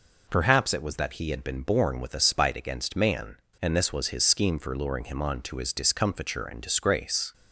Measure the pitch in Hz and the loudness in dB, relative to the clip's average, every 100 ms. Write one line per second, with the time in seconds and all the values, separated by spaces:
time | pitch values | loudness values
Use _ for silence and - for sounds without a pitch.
0 | _ _ _ 87 85 135 - 71 76 - | _ _ _ 2 6 4 4 -2 -2 -2
1 | 69 - 78 67 - 65 64 110 95 64 | -4 -2 -4 -2 -4 -4 2 2 2 0
2 | 62 67 - - 71 64 65 64 - - | -6 0 0 4 2 0 -8 -6 -4 2
3 | 107 71 53 - _ _ 85 82 - 73 | 2 2 -6 -16 _ _ 2 2 2 0
4 | 67 64 - - 98 76 65 65 71 65 | -4 0 2 4 2 2 -2 -2 -2 -2
5 | 64 67 73 65 - 64 64 - 67 - | -4 -2 -2 -2 -4 -6 -4 0 -2 2
6 | 104 - - - - - - - 101 95 | 0 0 -6 -6 -8 -10 -4 0 2 0
7 | - - - _ - | 0 -4 -4 _ -20